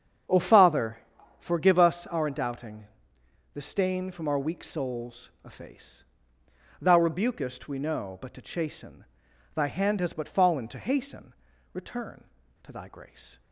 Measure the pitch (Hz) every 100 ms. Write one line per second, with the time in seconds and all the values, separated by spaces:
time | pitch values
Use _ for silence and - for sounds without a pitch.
0 | _ _ - 185 - 214 185 143 113 113
1 | _ _ - _ - 170 185 175 175 -
2 | - 170 151 139 123 117 117 107 104 _
3 | _ _ _ _ _ 147 - - 185 185
4 | 185 170 156 143 139 170 - 160 131 120
5 | 120 - - _ 123 - 69 57 - -
6 | _ _ _ _ _ _ _ - 165 175
7 | 170 156 233 - 127 - - 139 147 143
8 | 101 92 - - - 180 156 - 80 69
9 | 110 _ _ _ _ - 147 - 196 208
10 | 175 - 147 - 180 151 113 127 202 277
11 | - - - - _ _ _ 180 - 247
12 | 185 - - _ _ _ - 104 92 -
13 | - - - - _